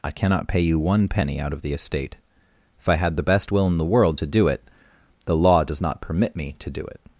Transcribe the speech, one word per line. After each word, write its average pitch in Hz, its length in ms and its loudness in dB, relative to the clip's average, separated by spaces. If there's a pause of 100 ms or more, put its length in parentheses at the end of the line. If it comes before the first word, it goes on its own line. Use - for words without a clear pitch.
I 76 80 -4
cannot 95 360 0
pay - 120 0
you 82 200 2
one 95 280 2
penny 71 320 -2
out 73 140 -4
of 67 80 -10
the 71 120 -6
estate; 71 440 -6 (640)
if - 80 -4
I 87 80 4
had 82 220 0
the 80 60 -2
best 95 280 0
will 98 160 2
in 87 120 2
the 80 60 0
world 87 340 2
to 80 80 -4
do 85 220 2
it, 67 140 -2 (640)
the 85 100 0
law 85 280 4
does 76 160 -6
not 80 220 -2
permit - 340 -2
me 71 240 -8
to - 100 -10
do - 120 -8
it. - 180 -14 (200)